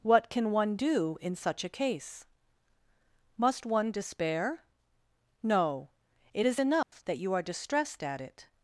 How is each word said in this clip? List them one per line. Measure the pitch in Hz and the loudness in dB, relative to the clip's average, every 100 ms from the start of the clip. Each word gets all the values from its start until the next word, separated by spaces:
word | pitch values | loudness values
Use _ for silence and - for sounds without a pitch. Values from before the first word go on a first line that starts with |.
What | 220 226 - | 8 6 6
can | 247 226 | 0 2
one | 214 208 | 2 2
do | 202 285 285 160 160 | 0 2 2 0 -2
in | 180 | -6
such | 180 175 156 | -2 -4 -4
a | 180 | -8
case? | - 269 165 - - - _ _ _ _ _ _ _ _ _ _ - | -2 -2 -2 -8 -16 -20 _ _ _ _ _ _ _ _ _ _ 2
Must | 240 262 233 | 2 2 -2
one | 220 220 | 0 0
despair?" | 202 190 - 160 160 214 330 _ _ _ _ _ _ _ _ | -4 -8 -4 -2 0 -2 -6 _ _ _ _ _ _ _ _
"No. | 220 202 160 139 139 _ _ _ _ | 0 2 2 -2 -12 _ _ _ _
It | - | 0
is | 247 247 | 0 2
enough | 269 320 - - | 2 2 -2 -8
that | - 147 | -8 -4
you | 185 | -2
are | 185 | -2
distressed | 175 170 - 285 294 - | -2 -8 -2 -2 -2 -6
at | 147 135 | -8 -8
it. | 131 - - _ | -10 -16 -20 _